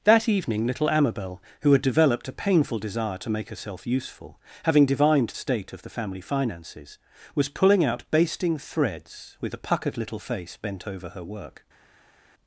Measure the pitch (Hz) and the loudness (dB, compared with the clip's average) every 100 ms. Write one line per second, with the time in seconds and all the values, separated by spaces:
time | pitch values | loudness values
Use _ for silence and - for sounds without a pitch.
0 | - 220 - 101 - 107 117 131 156 156 | 6 4 4 -2 0 -2 -2 0 0 2
1 | 135 101 95 90 - - 147 139 135 120 | 2 0 -8 -10 -16 -2 4 4 4 4
2 | 156 120 - - 202 180 139 117 107 107 | 4 2 -4 -6 2 2 2 -4 -4 -4
3 | 110 92 117 107 107 107 - 92 117 127 | -4 -4 -4 -4 -4 -10 -10 -10 -4 -4
4 | - - 80 - - - - 147 139 139 | -4 -16 -18 -18 -20 -4 4 6 6 6
5 | 151 151 117 - - 117 92 - - - | 4 4 2 -4 -4 -4 -4 -12 -10 -8
6 | 104 95 - 139 127 85 82 85 71 - | -6 -8 -4 -2 -2 -4 -12 -16 -18 -20
7 | _ - - - 139 - 190 202 139 123 | _ -20 -6 -2 -2 2 4 4 2 0
8 | - 156 170 - 175 156 - - 123 82 | 0 2 2 0 -2 -2 -4 0 0 -2
9 | - - - - 110 - - 170 - - | -14 -20 -20 -8 -6 -6 -2 -2 0 -4
10 | 110 107 - 110 87 - 107 95 - 95 | -6 -8 -6 -6 -6 -8 -8 -6 -8 -8
11 | 85 95 87 104 76 - _ _ _ _ | -10 -10 -10 -10 -12 -16 _ _ _ _
12 | _ _ _ _ | _ _ _ _